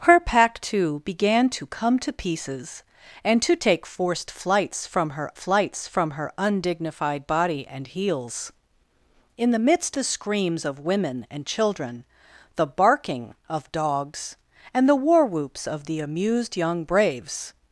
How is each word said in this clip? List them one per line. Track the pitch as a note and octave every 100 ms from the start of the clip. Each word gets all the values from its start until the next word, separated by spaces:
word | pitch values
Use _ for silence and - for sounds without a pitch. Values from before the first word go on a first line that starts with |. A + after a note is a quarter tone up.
Her | - F4
pack, | E4+ A#3+ A#3 -
too, | - G#3 E3+ D3
began | - E3+ G3+ A3+ B3+
to | - C#3
come | - A#3 B3+
to | D4+
pieces | - F#3 E3 - C3+ - - _ _ - -
and | G3+ A3+
to | -
take | E4+ A3+ E3
forced | - - F3+ E3 -
flights | - F3+ G3+ E3+ - -
from | F#3+ D#3
her | C#3+ C#3+
flights | - - G3+ F3+ - -
from | - D#3+
her | D3 D3 -
undignified | G3+ G3+ F3+ E3 D#3+ - D3 C#3+ C3+
body | D#3+ F3 D3 -
and | C3+ C3+
heels, | F3 G3 D3 A#2+ - - _ _ _ _ _ _ _ _ -
in | A#3+
the | A3+
midst | A#3+ E4+ -
the | -
screams | - - G3+ G#3 F#3 E3
of | D3 C#3
women | D3+ G3+ D#3+ B2+ A2+
and | D3
children, | D3 - G#3+ G3 B2+ A#2+ - _ _ - _
the | -
barking | D3+ - G3+ C#4+ - C3 A2+ - _
of | D#3 -
dogs, | D#3+ D#3 C#3+ C#3+ - - - _ _ -
and | B3+ C4
the |
war | C#4 C#4+ E4+
whoops | C4+ E3 C#3 - -
of | D3+
the | C#3+ D#3+
amused | D3 D#3 G#3 A#3+ A3+
young | F#3 E3 E3+
braves. | D#3 F#3 G#3 B2 D3 - - _ _